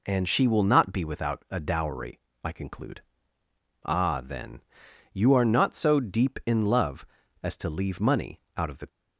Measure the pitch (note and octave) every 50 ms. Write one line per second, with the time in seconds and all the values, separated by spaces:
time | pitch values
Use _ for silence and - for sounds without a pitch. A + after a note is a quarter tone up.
0 | _ - G2 F#2+ F#2+ F#2 - - C3 B2 A2 G#2+ G2 G2 A#2+ D3+ - - - G2
1 | E2 D2+ D2+ - D#2 C#2+ C#2+ - _ _ G2 F2+ D2+ D2+ E2+ E2 E2 D2+ C#2+ B1+
2 | A#1+ A#1+ - _ _ _ _ _ - E2+ E2+ - - C3 - - B1+ A1 - -
3 | _ _ _ _ _ _ _ _ _ _ _ _ _ _ _ _ _ - D#2+ F2+
4 | F2+ - D2 C2 B1+ C2 C2+ B1 A1+ A1 A1+ - _ _ _ - - - - -
5 | _ _ _ G2 G#2 B2+ C#3 B2+ A#2+ A2+ G#2+ C3 F#3+ - - - - D3+ D3+ C#3+
6 | B2+ G2+ F#2 A2+ B2 C3+ _ - - - A#2 A2+ G#2+ G2+ A#2 B2 F#2 C#2+ C2+ C2+
7 | - _ _ _ _ _ _ _ - F2 - - - F2+ D#2 F2 G2 G2 F2+ -
8 | G2+ B2 C#3+ G#2+ C2+ - - _ _ _ _ - E2+ D2+ C#2 - E2+ - _ _
9 | _ _ _